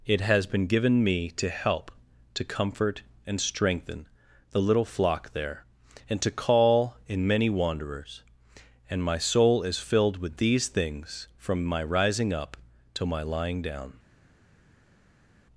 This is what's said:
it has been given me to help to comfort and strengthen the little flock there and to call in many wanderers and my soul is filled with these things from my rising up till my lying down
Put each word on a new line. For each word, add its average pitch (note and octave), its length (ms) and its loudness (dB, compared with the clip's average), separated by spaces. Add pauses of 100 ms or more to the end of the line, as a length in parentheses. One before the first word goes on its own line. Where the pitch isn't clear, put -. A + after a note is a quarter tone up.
it G2+ 160 2
has G2+ 260 2
been G2 180 0
given A#2 380 4
me F2+ 280 0
to - 180 -4
help - 420 -4 (420)
to - 100 -6
comfort G2+ 600 -2 (240)
and G2+ 120 -4
strengthen E2 680 -2 (420)
the G2+ 120 0
little G#2+ 240 2
flock F2 480 -2
there D2 320 -8 (440)
and G#2 120 -2
to G#2+ 100 0
call A#2 680 4 (100)
in F#2+ 200 -2
many A2 220 2
wanderers D2+ 760 -4 (680)
and F#2 140 -2
my E2+ 140 0
soul A#2 460 4
is F2+ 140 -4
filled G#2 400 2
with F2 200 -6
these A#2+ 300 2
things D#2 600 -4 (100)
from F2+ 260 -2
my E2+ 200 -2
rising G2 500 0
up D2 240 -6 (360)
till F#2 140 -4
my D#2+ 140 -2
lying E2 400 -4
down C#2+ 320 -8 (1600)